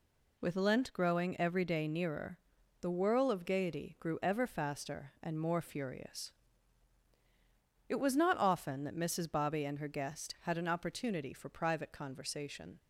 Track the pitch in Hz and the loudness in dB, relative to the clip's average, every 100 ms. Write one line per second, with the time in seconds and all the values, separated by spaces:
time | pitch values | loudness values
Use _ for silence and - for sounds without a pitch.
0 | _ _ _ _ 175 180 202 220 262 - | _ _ _ _ -2 2 4 4 2 0
1 | 175 170 180 - 170 185 175 160 151 160 | 2 4 0 0 2 2 2 2 0 0
2 | 175 147 - 180 _ _ _ _ 175 175 | 0 -2 -6 -10 _ _ _ _ -2 2
3 | 202 240 269 196 175 190 185 151 - - | 4 4 4 2 0 2 2 -2 -8 -6
4 | 165 160 180 208 247 - 147 143 - 156 | -4 0 0 2 0 -2 -2 -4 -8 -8
5 | 139 _ 165 156 160 170 - 147 135 - | -10 _ -6 -2 0 0 0 -6 -6 -8
6 | - - - _ _ _ _ _ _ _ | -12 -12 -12 _ _ _ _ _ _ _
7 | _ _ _ _ _ _ _ _ _ 233 | _ _ _ _ _ _ _ _ _ 2
8 | 277 262 349 - 190 170 - 135 143 113 | 4 6 6 6 4 4 0 -4 -4 -2
9 | 170 - 165 156 147 156 143 143 147 147 | 0 0 0 0 0 0 -2 -4 -4 -4
10 | 135 147 - - - 170 170 170 170 - | -4 -6 -12 -8 -4 -2 0 0 -2 -4
11 | 247 180 139 - - - 165 160 147 - | -2 -2 -4 -10 -12 -2 0 0 -4 -8
12 | 143 131 135 151 143 - 165 - | -8 -6 -6 -6 -6 -8 -12 -14